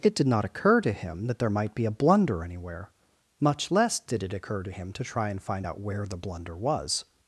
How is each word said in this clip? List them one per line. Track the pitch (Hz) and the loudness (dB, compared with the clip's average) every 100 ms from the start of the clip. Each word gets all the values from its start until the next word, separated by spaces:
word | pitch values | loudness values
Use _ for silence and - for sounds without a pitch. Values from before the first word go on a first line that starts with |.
It | 208 | 4
did | - 135 | 4 4
not | 110 | 4
occur | 98 - 196 233 | 0 2 4 4
to | 131 | 2
him | 101 87 82 117 | -2 -6 -4 -4
that | 117 | 0
there | 117 | 0
might | 104 107 | 0 -2
be | - | -2
a | 113 | -2
blunder | 107 147 202 170 90 | 4 6 6 4 0
anywhere, | 85 87 87 85 95 _ _ _ _ _ | -4 -8 -10 -12 -12 _ _ _ _ _
much | 147 143 - | 2 2 0
less | 185 226 - | 2 2 0
did | - 113 | -4 -4
it | 95 | -2
occur | 98 - 104 | -6 -4 -6
to | 95 | -6
him | 92 92 | -8 -10
to | - | -8
try | 127 120 107 | -4 -2 -2
and | 98 | -4
find | - 98 | -4 -4
out | 98 - | -4 -6
where | 101 101 | -6 -6
the | 98 92 | -6 -6
blunder | 95 85 85 85 | -8 -10 -10 -6
was. | 120 135 76 - - _ | -2 -2 -2 -6 -6 _